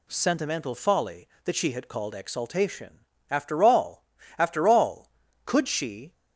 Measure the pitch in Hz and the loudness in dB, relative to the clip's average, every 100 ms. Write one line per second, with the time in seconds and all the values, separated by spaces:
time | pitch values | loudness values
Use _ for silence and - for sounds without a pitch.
0 | _ - 180 170 151 160 139 117 - 190 | _ -4 -2 -2 -4 -4 -6 -4 0 0
1 | 104 85 _ _ - 165 160 123 - 117 | -2 -10 _ _ -6 -4 -4 -4 -8 -8
2 | 104 104 - - 120 175 202 - 104 _ | -8 -10 -10 -8 -6 -2 -4 -4 -18 _
3 | _ _ _ 143 - 151 214 233 90 90 | _ _ _ -6 -4 4 6 6 0 -14
4 | _ _ - - 170 156 180 233 117 85 | _ _ -20 -2 0 2 6 6 4 -2
5 | _ _ _ _ - 269 285 - 123 101 | _ _ _ _ 0 0 0 -4 -6 -10
6 | 143 _ _ | -16 _ _